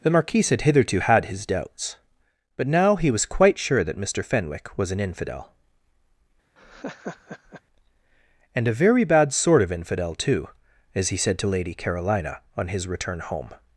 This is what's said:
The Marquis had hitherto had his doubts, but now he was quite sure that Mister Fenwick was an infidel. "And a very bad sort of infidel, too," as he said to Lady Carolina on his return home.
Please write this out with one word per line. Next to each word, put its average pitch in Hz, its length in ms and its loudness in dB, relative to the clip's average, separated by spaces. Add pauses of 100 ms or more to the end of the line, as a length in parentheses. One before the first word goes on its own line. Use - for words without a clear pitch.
The 160 60 2
Marquis 170 400 2
had 135 120 0
hitherto 143 380 4
had 107 260 4
his 95 200 -10
doubts, - 520 -6 (600)
but 131 120 -2
now 185 260 4
he 160 160 2
was 110 140 0
quite - 340 4
sure 120 240 0
that 80 140 -4
Mister 98 260 -6
Fenwick 82 540 -6
was 95 160 -2
an 95 80 -4
infidel. 87 520 -8 (3000)
"And 120 100 0
a 120 200 2
very 240 180 4
bad 156 300 4
sort 160 280 4
of 87 80 2
infidel, 87 440 -4
too," 90 340 -2 (480)
as 95 140 -2
he 95 80 -4
said 95 220 0
to 104 80 -2
Lady 90 260 -2
Carolina 87 680 -4 (160)
on 95 120 -4
his 90 200 -6
return 90 320 -6
home. 73 340 -10 (220)